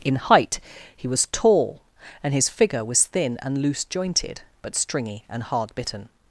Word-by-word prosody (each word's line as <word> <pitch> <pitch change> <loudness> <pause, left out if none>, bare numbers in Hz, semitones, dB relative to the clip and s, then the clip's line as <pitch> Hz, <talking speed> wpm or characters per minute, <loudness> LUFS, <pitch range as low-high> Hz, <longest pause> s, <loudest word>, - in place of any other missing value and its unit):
In 135 -1 0
height 130 - +4 0.4
he - - -9
was 130 0 +2
tall, 225 -3 +3 0.4
and 145 -1 -2
his 135 -2 +4
figure 210 - +1
was 120 +2 +5
thin 130 -10 -3
and 135 +1 -4
loose 145 -1 -1
jointed, 185 -2 -2 0.2
but - - -10
stringy 110 -2 -3
and 115 0 -8
hard 110 -1 -4
bitten. 115 -3 -8
130 Hz, 170 wpm, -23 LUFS, 115-145 Hz, 0.4 s, was